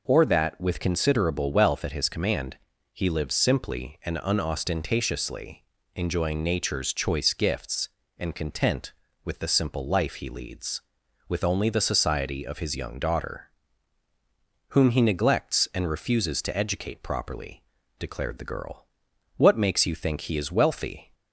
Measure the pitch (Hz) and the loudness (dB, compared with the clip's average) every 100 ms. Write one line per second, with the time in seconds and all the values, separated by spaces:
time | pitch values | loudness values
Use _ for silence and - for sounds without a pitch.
0 | - 143 143 85 80 - 90 - 92 87 | 4 4 6 4 4 0 -2 0 0 2
1 | - 127 87 73 71 76 101 73 76 71 | 2 2 2 0 2 4 4 2 -4 -4
2 | - - 95 92 65 - _ _ _ - | -4 -2 -2 -2 -4 -10 _ _ _ -2
3 | 92 80 69 - - 131 - 62 64 - | 0 0 0 0 2 2 0 -6 -8 -10
4 | - 82 - 104 82 78 - 82 - 117 | -6 -4 0 0 0 -2 -2 -4 0 -2
5 | - 73 - 58 53 - _ _ _ - | 0 -4 -4 -8 -10 -16 _ _ _ -6
6 | 87 85 80 78 82 87 - 69 67 - | -2 0 0 0 0 0 -2 -4 -4 -4
7 | - 78 - - 101 - - - - _ | 0 0 0 0 0 -2 -6 -6 -8 _
8 | _ - 85 - 78 - 131 71 - _ | _ -8 -6 -4 -6 0 0 0 -6 _
9 | _ _ - - 82 - 78 71 67 92 | _ _ -8 -6 -2 0 0 -4 0 0
10 | 78 - 65 60 60 58 - - _ _ | 0 -4 -10 -8 -12 -12 -10 -12 _ _
11 | _ _ _ 87 87 92 110 110 - - | _ _ _ 0 2 2 2 2 2 2
12 | - 76 67 69 62 - 78 67 60 62 | 2 0 -2 -4 -6 -6 -4 -4 -6 -4
13 | 80 82 - - - _ _ _ _ _ | 0 0 -2 -12 -16 _ _ _ _ _
14 | _ _ _ _ _ _ _ 143 131 120 | _ _ _ _ _ _ _ 6 6 6
15 | 117 87 117 117 _ - - 90 90 78 | 4 4 2 2 _ -2 -2 -2 -2 -2
16 | - 120 87 71 - 95 107 - 78 - | 0 0 0 -4 -4 -4 -2 -4 -8 -10
17 | - 65 - 60 50 - _ _ _ _ | -4 -4 -4 -10 -10 -16 _ _ _ _
18 | 78 - 65 58 - 52 50 - _ _ | -8 -4 -4 -4 -8 -8 -8 -12 _ _
19 | _ _ _ - 156 117 98 - 90 80 | _ _ _ 6 6 6 2 2 0 0
20 | 82 76 - 76 73 - 151 - 58 50 | -2 -4 -2 -2 0 2 2 2 -8 -8
21 | - _ _ | -18 _ _